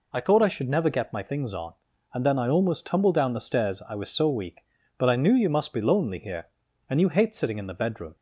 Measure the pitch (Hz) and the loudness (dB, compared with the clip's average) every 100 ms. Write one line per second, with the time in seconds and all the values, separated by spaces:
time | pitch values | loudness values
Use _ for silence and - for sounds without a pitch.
0 | _ 131 - 214 208 - 131 147 165 135 | _ -4 4 4 4 0 -2 0 0 0
1 | 117 107 98 143 127 92 82 - _ _ | -4 -6 -6 -4 -4 -6 -8 -14 _ _
2 | _ 127 135 135 123 160 190 160 - 185 | _ -2 0 0 2 2 2 -2 -2 2
3 | 196 160 131 117 - 127 104 95 - 107 | 2 2 0 -2 -2 0 0 -4 -8 -6
4 | 101 - 156 127 90 - _ _ _ _ | -4 0 0 0 -6 -12 _ _ _ _
5 | 127 123 156 254 196 147 - 120 107 202 | 0 4 4 4 2 0 -2 -2 2 2
6 | 135 90 101 85 - _ _ _ _ 135 | 0 -6 -6 -8 -10 _ _ _ _ 0
7 | 185 262 226 - 127 107 95 90 113 110 | 2 2 0 0 -4 -4 -8 -4 -4 -4
8 | 82 - | -12 -12